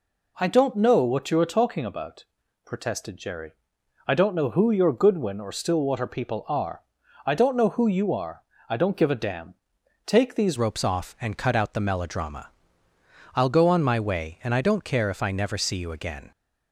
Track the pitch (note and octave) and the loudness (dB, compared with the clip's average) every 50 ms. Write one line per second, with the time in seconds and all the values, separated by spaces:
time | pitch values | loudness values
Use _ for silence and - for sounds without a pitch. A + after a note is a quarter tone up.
0 | _ _ _ _ _ _ _ - F3+ F#3 - B3 C4+ C4+ - G#3 G#3 A#3+ B3 E3+ | _ _ _ _ _ _ _ -4 -4 4 4 4 4 4 2 2 4 6 6 6
1 | B2+ A#2+ B2+ C#3 - - D#3+ D#3+ E3+ E3 - A3 A#3+ A3+ - E3+ B2+ G2+ G2 E2+ | 4 2 0 -2 -2 0 2 2 2 2 2 0 0 2 0 -6 -6 -6 -6 -8
2 | D#2 - _ - - _ _ _ _ _ _ _ _ - D#3+ - - A#2+ G#2+ - | -10 -10 _ -20 -20 _ _ _ _ _ _ _ _ -12 -12 -6 -6 -6 -6 -6
3 | - A2+ F#2 - - G#2 F2+ E2 D#2+ D#2 _ _ _ _ _ _ _ _ _ _ | -10 -12 -14 -10 -10 -10 -8 -8 -12 -14 _ _ _ _ _ _ _ _ _ _
4 | _ - C#3 D3+ F#3+ G#3+ F3+ E3+ D3 B2 - E3+ G#3+ A#3 A3 F#3+ F#3 E3 B2+ - | _ -2 2 2 2 0 2 -2 -2 0 2 2 2 2 4 4 2 2 2 4
5 | F3+ G#3 G3 E3 B2+ G2+ G2 G#2 G#2+ G2 - - - - E3+ D#3+ C#3+ C#3 C3+ B2 | 4 4 4 4 -4 -6 -6 -6 -10 -10 -10 -6 -2 -2 0 0 0 -2 -2 -4
6 | B2+ A#2+ - C3+ A#2+ - A2 G#2+ - - D3+ C#3 G2+ E2 - - _ _ _ _ | -4 -6 -6 -8 -6 -4 -6 -6 -4 -4 -4 -4 -4 -4 -8 -12 _ _ _ _
7 | _ _ _ - - C#3 D3 D3 A#3 C#4 B3+ B3 A#3 G3+ - - A#3+ A3 F#3 F#3 | _ _ _ -6 -4 -2 2 2 2 2 4 2 0 2 2 2 2 2 2 2
8 | G#3 F#3+ C3+ G2+ F2 D#2+ D#2+ - _ _ _ _ _ _ A#2 A#2+ E3 G3 G3 - | 0 0 -2 -2 -4 -8 -12 -14 _ _ _ _ _ _ -2 0 0 -2 2 2
9 | E3 C#3 C#3+ A2+ A2+ G#2 F2+ E2+ E2 F2+ - _ _ _ _ _ _ _ _ _ | 2 2 2 -2 -2 -6 -6 -8 -12 -16 -20 _ _ _ _ _ _ _ _ _
10 | _ - - A3 C4 C4 - - G#3+ F#3+ D3 A#2+ A#2 A2 - - - G#2+ F#2 F2+ | _ 2 4 4 4 2 0 0 0 0 2 0 -2 -2 0 -2 -2 0 0 -2
11 | - - - _ B2 A2 G#2 - - C3 A#2+ A2+ G#2 - _ A2 G#2 G2 F#2+ F2+ | -4 -8 -12 _ -8 -8 -6 -2 -2 0 2 2 0 0 _ -4 -2 -2 -2 -2
12 | F2 E2+ - F#2+ D#2+ D2+ D2 - - - _ _ _ _ _ _ _ _ _ _ | -4 -6 -6 -6 -6 -6 -10 -14 -16 -18 _ _ _ _ _ _ _ _ _ _
13 | _ _ _ - - - - C3 B2+ C3 B2 D#3+ E3+ F3 F3+ F3 D3+ C3 A#2+ A#2 | _ _ _ -20 -20 -6 -2 0 0 2 4 4 4 6 4 2 2 2 0 0
14 | G#2+ G#2 F#2+ E2+ D#2+ D#2+ D#2 _ - B2 A#2+ B2+ - G3 G#3+ F#3+ - - - B2 | 0 0 -2 -2 -4 -8 -12 _ -4 -2 -2 0 0 0 -2 -2 -4 -4 -2 0
15 | A2 G2+ F#2 - A2+ G2+ F#2+ F#2+ G2+ G2+ - G2 - - G#2 F#2 F2 E2+ D#2+ D#2 | 0 -2 -2 -4 -4 -4 -2 -2 -4 -4 -4 -4 -4 -4 -4 -6 -6 -8 -10 -8
16 | - E2+ D2+ C#2 - - _ _ _ _ _ _ _ _ | -10 -10 -10 -10 -16 -20 _ _ _ _ _ _ _ _